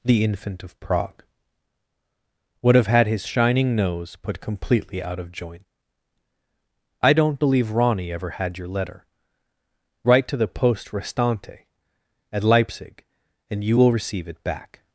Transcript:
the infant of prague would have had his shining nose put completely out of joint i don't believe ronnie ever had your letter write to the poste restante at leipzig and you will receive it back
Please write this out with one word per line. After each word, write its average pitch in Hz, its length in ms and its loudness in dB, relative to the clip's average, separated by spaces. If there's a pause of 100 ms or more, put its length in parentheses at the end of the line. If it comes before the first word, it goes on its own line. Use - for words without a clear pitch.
the 117 200 2
infant 101 400 -4
of - 160 -16
prague - 440 -4 (1400)
would 123 120 6
have 117 120 4
had 117 200 4
his 107 180 -4
shining 123 500 0
nose 87 400 -2
put - 260 -8
completely 101 600 -2
out 90 180 -6
of 87 120 -10
joint 85 340 -14 (1400)
i 135 120 4
don't 151 260 2
believe 131 320 2
ronnie 110 400 0
ever 85 200 -6
had 90 260 -4
your 90 100 -10
letter 95 380 -6 (960)
write 127 260 4
to 139 80 -4
the 113 100 2
poste - 440 -2
restante 117 760 -4 (680)
at 101 120 -4
leipzig 113 600 0 (460)
and 104 140 -4
you 110 140 2
will 123 160 6
receive 101 380 -4
it 82 160 -14
back - 380 -10 (140)